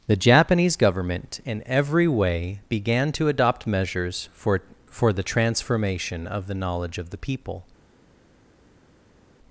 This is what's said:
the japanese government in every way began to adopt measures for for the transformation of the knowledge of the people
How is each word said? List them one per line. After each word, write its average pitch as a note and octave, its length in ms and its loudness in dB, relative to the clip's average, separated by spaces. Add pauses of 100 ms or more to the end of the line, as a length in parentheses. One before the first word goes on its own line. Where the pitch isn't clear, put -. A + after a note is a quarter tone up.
the G#2+ 80 4
japanese E3 600 4
government F2+ 680 0
in A2 220 -8
every D3 400 2
way F#2 520 0 (100)
began A#2 440 0
to D#3 140 -2
adopt C3 400 0
measures F#2 640 -2
for G2 280 0 (300)
for A2+ 220 2
the F#2 100 -2
transformation G#2+ 1040 -2
of G2 200 -6
the G2+ 80 -6
knowledge F2 420 -4
of E2+ 140 -10
the - 80 -12
people F#2+ 480 -8 (1800)